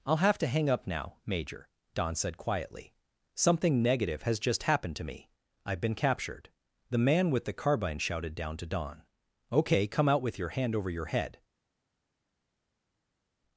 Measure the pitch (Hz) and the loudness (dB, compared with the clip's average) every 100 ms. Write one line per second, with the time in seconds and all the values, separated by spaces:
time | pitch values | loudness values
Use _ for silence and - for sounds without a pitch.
0 | - 151 190 - 135 147 147 123 - 80 | 2 4 4 2 0 2 2 0 0 -4
1 | 69 - - 92 73 - - _ _ - | -4 -10 -2 -2 -2 -10 -16 _ _ -2
2 | 82 85 95 82 - 98 - - - _ | -2 -2 -4 -4 -4 -4 -4 -12 -18 _
3 | _ _ _ - 175 170 175 127 117 131 | _ _ _ 0 2 4 4 4 4 2
4 | 92 76 117 113 123 110 - 151 87 76 | 0 -2 -2 0 0 0 0 0 -2 -6
5 | 76 - - _ _ _ - 92 110 110 | -8 -8 -16 _ _ _ -6 -2 -2 0
6 | 139 127 - 64 - _ _ _ _ 117 | 0 0 -4 -10 -16 _ _ _ _ 2
7 | 127 165 185 127 - - 147 139 92 76 | 4 4 4 2 -2 -2 0 2 0 -2
8 | - 85 80 80 80 80 82 90 71 73 | -4 -2 -4 -4 -6 -6 -4 -4 -4 -10
9 | _ _ _ _ _ 127 - 107 104 - | _ _ _ _ _ 0 2 2 2 2
10 | 147 139 123 - 85 - 127 110 95 82 | 2 2 0 -4 -4 -2 -2 0 -2 -4
11 | 80 123 71 - _ _ _ _ _ _ | -2 -2 -4 -10 _ _ _ _ _ _
12 | _ _ _ _ _ _ _ _ _ _ | _ _ _ _ _ _ _ _ _ _
13 | _ _ _ _ _ | _ _ _ _ _